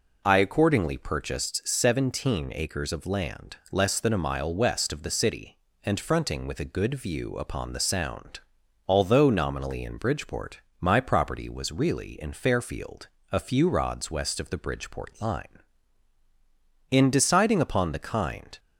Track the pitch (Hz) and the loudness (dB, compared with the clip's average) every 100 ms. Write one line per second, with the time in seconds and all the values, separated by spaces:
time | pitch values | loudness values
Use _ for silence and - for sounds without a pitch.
0 | _ _ 101 98 98 - 160 135 78 67 | _ _ 4 4 4 4 4 4 2 -4
1 | - 73 - 62 - - - - 120 120 | -4 -4 -4 -6 -4 -6 -4 2 2 4
2 | 131 - 135 98 65 60 78 73 73 80 | 0 0 0 0 -2 -6 -6 -4 -4 -4
3 | 87 98 76 - - - - 92 98 - | -2 -2 -4 -8 -16 -20 -4 0 2 2
4 | 117 107 73 69 76 87 117 - - 78 | 0 0 0 -2 -2 0 0 0 -4 -4
5 | 82 - 113 78 - _ _ _ - 101 | -4 0 -2 -2 -14 _ _ _ -4 -4
6 | - 165 156 71 65 67 73 92 110 139 | 0 -2 0 -6 -6 -6 -6 -2 -2 -2
7 | 98 71 57 50 - 67 62 64 - 95 | -6 -4 -6 -8 -6 -6 -6 -2 0 0
8 | 73 55 - - _ _ _ _ - 98 | -2 -6 -14 -20 _ _ _ _ 2 4
9 | 95 123 147 98 71 69 67 64 58 58 | 6 6 6 4 2 -2 -4 -6 -8 -4
10 | 117 147 - 55 - - _ _ 87 113 | -4 -4 -6 -8 -8 -14 _ _ 2 2
11 | 131 95 73 62 58 62 67 73 160 65 | 4 2 2 -4 -8 -8 -8 -2 -2 -2
12 | 50 - 76 - 131 120 - 52 - - | -8 -10 -10 -2 0 0 -2 -10 -10 -14
13 | - _ _ 95 - 127 170 101 64 60 | -20 _ _ -4 0 2 4 2 0 -4
14 | - 76 69 - 76 90 - 60 - - | -6 -4 -4 -6 -6 -6 -6 -8 -8 -12
15 | - - 110 82 - - _ _ _ _ | -12 -6 -4 -4 -8 -20 _ _ _ _
16 | _ _ _ _ _ _ _ _ _ 131 | _ _ _ _ _ _ _ _ _ 4
17 | 135 135 - 180 214 208 127 101 87 71 | 6 4 4 4 4 2 2 2 0 -2
18 | - 113 - 101 - - _ | -2 -2 -2 -4 -14 -20 _